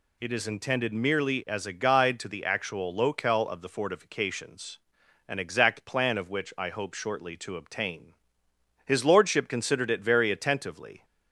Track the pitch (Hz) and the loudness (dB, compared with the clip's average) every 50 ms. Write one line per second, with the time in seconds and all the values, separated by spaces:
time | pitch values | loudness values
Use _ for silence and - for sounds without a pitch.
0 | _ _ _ _ 120 120 120 113 101 107 107 101 - 135 131 127 120 110 107 110 | _ _ _ _ -6 -6 -4 -4 -4 -4 -6 -6 -2 -2 0 0 0 -2 -2 0
1 | 120 139 156 151 143 135 135 127 - - 107 104 - 104 90 87 123 127 131 135 | 0 2 2 2 2 0 -2 -4 -4 -6 -6 -6 -6 -8 -6 0 4 6 6 6
2 | 131 127 127 113 - 101 104 98 - 92 98 101 - - 110 98 92 90 87 101 | 6 4 2 -2 -8 -10 -10 -6 -2 -2 -2 -2 -4 -6 -6 -4 -4 -4 0 0
3 | 120 147 151 - - 120 113 110 113 - 92 90 85 - - - 104 95 90 85 | 0 0 0 -2 0 2 2 2 2 -2 -4 -10 -10 -10 -6 -6 -4 -4 -6 -8
4 | - _ - - 104 92 - - - - 71 - - - - _ _ _ _ _ | -10 _ -4 -4 -4 -4 -4 -8 -12 -14 -16 -16 -16 -16 -16 _ _ _ _ _
5 | _ _ _ _ _ - 117 95 92 82 92 120 120 113 113 - _ - - 131 | _ _ _ _ _ -10 -8 -8 -8 -4 4 4 4 4 4 0 _ -4 -2 0
6 | 127 127 113 101 92 87 98 98 92 - - - 92 90 85 107 101 90 - - | 2 2 0 -2 -4 -4 -6 -6 -6 -6 -8 -6 -6 -6 -4 -6 -8 -8 -8 -8
7 | - 110 104 78 80 87 82 82 - - 92 85 78 _ - - 110 92 82 78 | -6 -6 -6 -6 -8 -12 -12 -12 -10 -10 -10 -10 -12 _ -6 -4 -4 -4 -6 -10
8 | 65 82 _ _ _ _ _ _ _ _ _ _ _ _ _ _ _ - 139 123 | -16 -20 _ _ _ _ _ _ _ _ _ _ _ _ _ _ _ 0 0 4
9 | 120 147 175 208 214 - - 151 127 - 131 120 - - 143 127 127 113 113 95 | 6 8 8 8 8 6 2 0 0 0 -4 -4 0 0 0 0 0 -2 -2 -2
10 | 101 113 117 120 117 107 98 - - 143 143 135 - 95 78 - - 55 50 - | 2 4 4 4 4 2 0 0 0 -2 -2 0 -4 -10 -12 -12 -16 -18 -18 -20
11 | _ _ _ _ _ _ | _ _ _ _ _ _